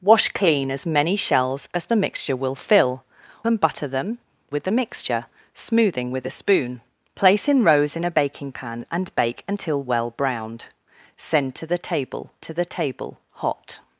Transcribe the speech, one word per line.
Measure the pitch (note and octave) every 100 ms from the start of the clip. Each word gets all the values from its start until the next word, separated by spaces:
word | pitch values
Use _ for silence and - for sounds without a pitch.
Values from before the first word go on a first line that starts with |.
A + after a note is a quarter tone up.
Wash | F#3 G#3+ -
clean | - F#3 C#3+ C3+
as | C3+
many | E3 D3+ D#3
shells | G3+ - C#3 B2+ C3+ -
as | E3+
the | -
mixture | A3+ D#3 - -
will | C3 C3
fill, | C3+ - G#3 B2+ B2+ _ _ - - A#3
and | A3
butter | D3+ - C#3+
them, | C3 E3+ A#3+ _ _ _
with | D3
the | F#3
mixture, | A3+ A#3+ - - A#2 A#2+ _ _
smoothing | - - A3+ A3 B2 B2
with | B2+ B2+
a |
spoon. | - - F#3 B2 B2 _ _ _
Place | - F#3+ G3+ -
in | C#4
rows | F#3+ D3 D3 E3
in |
a | E3+
baking | D#3+ D3 - C#3
pan | - B2 A#2 -
and | F3 F#3
bake | - A#2+ - -
until | G3+ - C#3+
well | B2+ A#2+ A#2
browned. | - C#3 A#2+ A2 A2+ - _ _ _ - _
Send | - D3+ C3+
to | - D#3
the | F3
table | - D#3+ C3 A2+ - _
to | -
the | D#3+ F3
table | - D3 - B2 - _
hot. | - C3+ - - - _